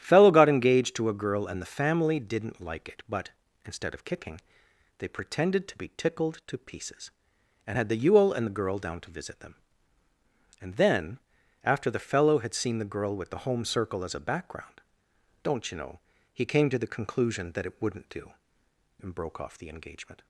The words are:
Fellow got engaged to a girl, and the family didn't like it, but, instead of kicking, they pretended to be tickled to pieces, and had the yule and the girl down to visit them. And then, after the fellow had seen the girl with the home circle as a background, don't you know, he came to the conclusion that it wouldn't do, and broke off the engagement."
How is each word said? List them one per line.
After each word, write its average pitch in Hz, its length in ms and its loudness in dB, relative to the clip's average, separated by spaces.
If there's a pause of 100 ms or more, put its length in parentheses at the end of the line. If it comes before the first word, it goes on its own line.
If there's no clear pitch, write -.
Fellow 196 300 10
got 156 180 10
engaged 127 460 4
to 110 140 0
a 107 40 -2
girl, 101 320 0
and 92 160 -6
the 92 40 -8
family 156 540 0
didn't 110 400 -6
like 82 300 -10
it, - 180 -20
but, 95 220 -6 (360)
instead - 280 -8
of - 100 -16
kicking, - 380 -8 (560)
they 101 100 -8
pretended 180 600 -4
to - 100 -18
be 92 180 -12
tickled 160 520 -2
to - 100 -8
pieces, - 540 -16 (560)
and 107 100 -4
had 117 140 -2
the 113 80 2
yule 196 360 6
and 117 140 -2
the 107 60 -2
girl 98 280 -2
down 85 220 -6
to - 100 -20
visit 80 300 -14
them. - 160 -20 (1040)
And 92 140 -12
then, 123 440 0 (460)
after 135 260 0
the 107 80 -6
fellow 151 420 4
had 117 140 -6
seen 117 240 -2
the 110 60 -4
girl 101 320 -4
with 90 140 -8
the 92 80 -10
home 120 260 -2
circle 107 400 -2
as 87 100 -8
a 71 60 -8
background, - 600 -8 (600)
don't 143 300 -2
you 87 60 -10
know, 67 220 -10 (340)
he 127 100 -2
came 147 260 4
to 127 80 0
the 120 80 -2
conclusion 104 680 -4
that 92 140 -6
it - 140 -10
wouldn't 107 300 -4
do, - 220 -12 (680)
and 92 120 -12
broke 82 260 -8
off - 180 -10
the 80 120 -14
engagement." - 600 -18